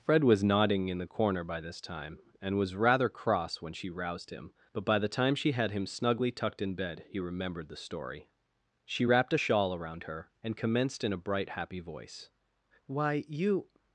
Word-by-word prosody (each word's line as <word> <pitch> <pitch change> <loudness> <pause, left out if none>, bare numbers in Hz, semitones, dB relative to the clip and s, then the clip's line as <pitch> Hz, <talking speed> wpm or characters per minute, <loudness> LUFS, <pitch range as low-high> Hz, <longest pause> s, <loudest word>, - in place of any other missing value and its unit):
Fred 155 0 +5
was 110 -6 +7
nodding 100 -1 +4
in 90 -1 -3
the 90 -1 -5
corner 95 -2 +1
by 85 -1 -6
this 85 +2 -10
time, - - -10 0.2
and 95 +1 -1
was 95 -2 0
rather 120 +4 +6
cross 110 - -1
when 80 -1 -9
she 90 +2 -8
roused 85 0 -6
him, - - -12 0.2
but - - -5
by 110 -1 +4
the 105 +1 +1
time 130 +6 +2
she 150 +2 +2
had 115 -5 +1
him 100 -1 -3
snugly 120 +4 +1
tucked 110 -3 -4
in 95 -2 -2
bed 90 -3 -6
he 100 - -6
remembered 90 -2 -6
the - - -13
story. - - -9 0.6
She 125 - 0
wrapped 125 +5 +5
a - - +6
shawl 100 -10 +3
around 85 -1 -8
her, 80 +3 -10
and 110 -1 -4
commenced 125 +3 0
in 105 -4 +1
a - - -3
bright, 100 +2 -2
happy 90 - -6
voice. 80 -3 -13 0.6
"Why, 145 +1 0
you 180 +5 0
100 Hz, 200 wpm, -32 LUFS, 90-125 Hz, 0.6 s, was